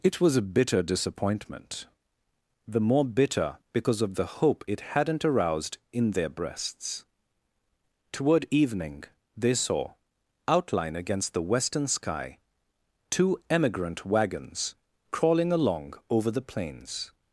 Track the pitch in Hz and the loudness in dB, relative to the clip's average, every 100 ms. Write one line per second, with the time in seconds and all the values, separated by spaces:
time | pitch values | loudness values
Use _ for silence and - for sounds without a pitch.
0 | 190 - 180 131 98 92 127 98 87 92 | 2 4 4 4 2 2 4 2 2 0
1 | 92 - 101 104 - 65 - - - _ | -2 -2 0 0 -4 -14 -12 -12 -12 _
2 | _ _ _ _ _ _ - 113 110 135 | _ _ _ _ _ _ -4 0 4 4
3 | 135 107 135 - 78 69 _ 120 120 107 | 2 2 2 2 -2 -4 _ -2 0 0
4 | 107 95 92 - 156 113 - 104 - 147 | 0 -2 -4 2 2 2 -4 -8 -2 -2
5 | 151 156 160 127 85 80 - - _ 120 | 0 0 0 2 2 0 -4 -12 _ -2
6 | 117 95 80 69 85 - - - - - | 0 0 -2 -4 -8 -6 -10 -10 -12 -12
7 | _ _ _ _ _ _ _ _ _ _ | _ _ _ _ _ _ _ _ _ _
8 | _ - 139 160 - 147 143 104 78 71 | _ -2 4 4 4 2 2 0 -6 -10
9 | - _ _ - 120 123 - 82 64 _ | -18 _ _ -2 0 2 0 -2 -4 _
10 | _ _ _ _ - 170 - 98 80 82 | _ _ _ _ 0 0 0 -2 -2 -6
11 | 90 98 - 90 85 120 - 156 139 - | -4 -4 -2 -4 0 -2 0 -4 -4 -4
12 | - 80 65 - _ _ _ _ _ _ | -4 -6 -8 -14 _ _ _ _ _ _
13 | _ - 185 180 _ 165 139 95 85 85 | _ 0 0 0 _ 2 2 0 -6 -6
14 | 98 107 107 82 64 82 - - _ _ | 0 2 2 -4 -10 -8 -10 -10 _ _
15 | _ - 165 165 170 175 127 82 71 - | _ 0 2 4 2 2 2 0 -8 -18
16 | _ 113 110 117 - - 82 62 64 - | _ 0 2 -2 -6 -8 -6 -10 -12 -12
17 | - _ _ | -12 _ _